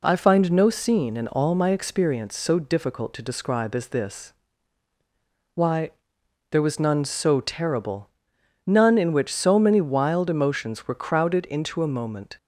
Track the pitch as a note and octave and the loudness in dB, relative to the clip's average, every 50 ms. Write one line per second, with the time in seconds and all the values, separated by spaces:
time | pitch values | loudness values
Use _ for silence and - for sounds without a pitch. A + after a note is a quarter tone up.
0 | - - F3+ F3+ - G3+ F#3+ G3 F#3+ F3 F3 F3+ G3+ A3+ A3 - - - A#3 G3+ | 2 0 0 4 4 6 6 6 4 4 4 4 4 4 2 -2 -2 0 0 0
1 | C3+ A#2 A2 A#2 A#2 - - C3 C#3 D#3+ F3 F3+ F3+ F#3 G3 F#3+ - - - G3 | 0 -2 -4 -4 -6 -4 -2 0 0 0 2 0 2 0 0 -2 -4 -6 -2 0
2 | F#3 D#3+ C3+ A#2 A2 G2+ - - - - D#3+ F3+ D3 - E3 E3 - C3+ - - | 0 0 0 -2 -4 -8 -10 -8 -2 0 0 0 0 -2 -2 -2 -2 -4 -6 -6
3 | A2+ A2+ - - A2+ B2+ A#2+ - - - B2+ A#2 A2+ G#2+ - B2 A#2+ - - B2 | -8 -8 -8 -10 -10 -8 -8 -8 -6 -4 -4 -4 -4 -4 -4 -6 -6 -4 -4 -4
4 | G#2 G2 - - - - _ _ _ _ _ _ _ _ _ _ _ _ _ _ | -4 -4 -8 -14 -20 -20 _ _ _ _ _ _ _ _ _ _ _ _ _ _
5 | _ _ _ _ _ _ _ _ _ _ _ E3+ E3+ E3 D#3+ D#3+ D#3+ - _ _ | _ _ _ _ _ _ _ _ _ _ _ 0 0 0 0 -2 -4 -6 _ _
6 | _ _ _ _ _ _ _ _ _ _ - D#3 D3+ D3+ - - D#3 D3+ D3 D3 | _ _ _ _ _ _ _ _ _ _ 0 0 0 0 0 0 0 2 2 0
7 | C#3+ C#3 - - - D#3+ D3 C3 B2+ - - - E3 E3 C#3+ A#2 G2+ G#2+ G2 G2+ | -2 -4 -6 -2 2 2 2 2 0 -6 -6 -4 -4 -2 -2 -4 -4 -6 -8 -8
8 | G2+ _ _ _ _ _ _ _ _ _ _ _ _ F#3 G3 G#3+ A3 A3+ A#3 A3 | -10 _ _ _ _ _ _ _ _ _ _ _ _ 2 4 6 6 6 6 4
9 | F3 E3+ D#3 C#3+ C3 - - - - - G3 G#3+ G#3+ G#3 G#3 G#3 E3+ C#3 C3+ C3+ | 2 2 0 0 0 0 -6 0 2 4 4 6 6 4 4 4 2 2 0 0
10 | C3+ D3+ E3+ F3+ F3+ E3+ E3 D3+ C#3+ C#3+ C#3+ - - A2+ A2 - - - B2 _ | 0 0 0 -2 -2 -2 0 0 0 0 -2 -4 -6 -8 -10 -8 -8 -8 -8 _
11 | - - D#3+ D#3 E3 E3+ F3 F3+ F3 - C#3 D3+ D#3 - - E3+ E3 D3+ C3+ B2 | -4 -2 0 0 2 2 0 -2 -2 -4 -6 -6 -6 -4 -4 -4 -4 -2 -2 -4
12 | A#2 A2+ G#2+ G2+ G2+ _ - _ _ | -6 -6 -8 -10 -12 _ -18 _ _